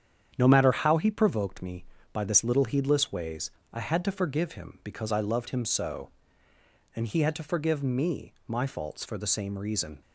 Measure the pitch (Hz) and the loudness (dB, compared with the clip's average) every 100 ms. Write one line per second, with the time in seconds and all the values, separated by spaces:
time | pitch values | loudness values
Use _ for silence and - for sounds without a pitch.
0 | _ _ _ - 127 135 131 - 156 160 | _ _ _ 4 8 10 8 4 2 4
1 | 208 208 214 113 98 - 90 87 - - | 2 2 2 2 -4 -4 -8 -8 -12 -20
2 | - 107 101 107 113 127 127 139 135 147 | -10 -6 0 2 2 2 2 0 2 0
3 | - 95 82 78 - _ _ 117 110 165 | 0 -4 -6 -8 -10 _ _ -10 -2 -2
4 | 185 - 170 139 175 - 82 - 107 - | -2 -2 -2 0 -2 -6 -14 -12 -12 -6
5 | 107 107 104 117 - 127 117 - 85 71 | -2 0 2 -2 0 -4 -2 -2 -4 -6
6 | 67 _ _ _ _ _ _ _ _ - | -10 _ _ _ _ _ _ _ _ -6
7 | 113 165 151 156 151 170 160 151 139 123 | -2 0 0 -2 -4 -2 0 0 0 0
8 | 170 139 82 _ - 117 135 - 76 - | -2 -4 -8 _ -6 -4 -2 -4 -8 -10
9 | - 104 98 - 98 98 104 107 80 73 | -10 -6 -4 -4 -4 -4 -4 -4 -6 -10
10 | _ | _